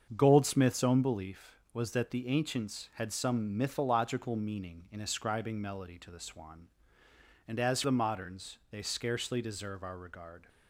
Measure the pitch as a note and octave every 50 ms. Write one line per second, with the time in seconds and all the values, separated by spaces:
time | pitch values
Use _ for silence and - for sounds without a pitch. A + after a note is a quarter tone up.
0 | _ _ A#2 G2+ C#3 C#3 C#3 D3 C3+ - - C#3 C3 B2 - - - B2 B2+ C3+
1 | C3 C3+ A#2+ G2 F#2+ F#2+ F#2 - - - - _ _ _ _ A#2 A#2+ G#2 - B2
2 | A#2 - - B2 B2 B2 C3 D#3 D#3 - - C3 A2 G2+ - - - - - -
3 | A2+ G#2+ - - - B2+ B2 A#2 G#2+ G#2 G2+ G#2+ C3 C#3 - - C#3+ B2+ A#2+ A#2
4 | A#2 - - B2 - B2 A#2 A2 G#2+ G#2+ G#2+ G2+ F#2 F2 E2 E2+ E2+ - G#2 G#2
5 | G#2+ G#2+ - - - A2+ G#2+ A2 A2 A2+ A2 G#2+ G#2 G2+ G2 G2 F#2 F2 F2 F2
6 | - - F2 E2+ - - - F#2 E2 D#2 D#2+ E2 F2 F2+ _ _ _ _ _ _
7 | _ - - - - - - _ _ - A2+ A2+ A#2+ B2+ B2+ A#2 - C#3 C3 B2
8 | A2+ A2 A2 F#2+ F#2 F2+ F#2 F#2+ - - - _ _ _ - G#2 G#2 - - -
9 | - A#2 A#2+ A#2+ - - B2+ A#2+ A#2 A2+ G#2 F#2 G2+ G2+ G2 F#2 F#2+ F#2 F#2 F2+
10 | F2+ F2+ - F2+ E2+ E2+ E2+ E2+ E2+ - _ _ _